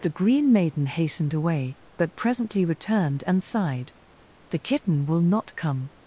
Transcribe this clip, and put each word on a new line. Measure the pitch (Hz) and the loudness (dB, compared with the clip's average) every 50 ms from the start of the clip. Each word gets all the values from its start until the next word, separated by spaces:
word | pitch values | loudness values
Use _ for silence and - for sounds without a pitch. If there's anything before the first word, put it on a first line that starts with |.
The | - 170 | -4 -4
green | 151 - 185 214 254 285 294 277 | -2 0 2 2 4 4 4 6
maiden | 233 202 175 160 - 151 143 | 6 4 4 2 0 -2 -2
hastened | 135 - 165 165 151 - - 160 143 160 | -2 0 -2 -2 -2 0 -2 -2 -2 -2
away, | 156 151 170 165 147 131 127 139 - - - - | -2 0 0 0 -2 -4 -6 -8 -12 -20 -20 -2
but | - 175 160 - | -2 -2 -2 -2
presently | - - 233 247 240 233 214 - 202 185 | -2 -2 0 0 0 -2 -2 0 0 2
returned | 165 160 - - - 220 208 175 143 139 139 - | 0 0 -4 -2 0 0 2 2 2 0 -2 0
and | - 180 185 | 0 0 0
sighed: | - - - 220 190 156 131 123 127 - - - - - - - - - - - - - | 0 0 -2 -2 0 0 -2 -4 -8 -10 -16 -20 -20 -20 -20 -20 -20 -20 -20 -20 -12 -6
"The | - 160 | -6 -6
kitten | - - 269 294 - 196 160 143 143 | -2 -2 -2 -2 0 0 0 0 2
will | 147 160 170 | 0 2 2
not | 170 175 196 220 - - - | 4 2 2 0 -2 -6 -10
come. | - - 156 135 131 131 139 - - - | -6 -4 -2 -2 -2 -6 -8 -12 -20 -20